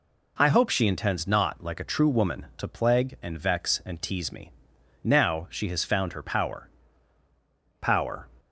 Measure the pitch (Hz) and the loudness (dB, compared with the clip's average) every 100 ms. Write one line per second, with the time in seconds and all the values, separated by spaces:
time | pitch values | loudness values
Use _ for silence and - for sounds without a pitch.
0 | _ _ _ - 143 185 247 - 107 92 | _ _ _ 2 6 6 4 2 2 2
1 | 107 90 87 107 90 - 85 82 - - | 0 0 2 2 2 -2 -8 -6 -6 0
2 | 151 120 95 69 76 - 98 - 117 123 | 2 4 0 -2 -10 -10 -10 0 2 2
3 | 131 - 87 82 92 87 - - 98 85 | 0 -8 -8 -4 -2 -2 -2 -4 -6 -10
4 | - 92 82 50 50 - _ _ _ _ | -6 -6 -6 -10 -16 -20 _ _ _ _
5 | 107 143 101 80 87 - 98 87 - 98 | 0 2 2 -2 -6 -6 -4 -4 -2 0
6 | 92 78 - 113 80 50 - _ _ _ | 0 -6 -4 -2 -2 -6 -14 _ _ _
7 | _ _ _ _ _ _ _ _ - 101 | _ _ _ _ _ _ _ _ 0 0
8 | 67 52 - - _ | 0 -8 -14 -20 _